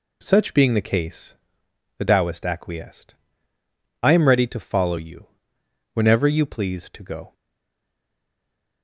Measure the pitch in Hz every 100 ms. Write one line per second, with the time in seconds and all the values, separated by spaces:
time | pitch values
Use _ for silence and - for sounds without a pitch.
0 | _ _ - 202 - - 135 113 - 95
1 | 82 - - _ _ _ _ _ _ _
2 | 107 101 87 85 90 85 - 82 69 -
3 | _ _ _ _ _ _ _ _ _ _
4 | 127 170 147 127 123 113 - 98 90 85
5 | 82 82 - _ _ _ _ _ _ -
6 | 110 113 143 151 151 - 95 90 - -
7 | 92 80 82 _ _ _ _ _ _ _
8 | _ _ _ _ _ _ _ _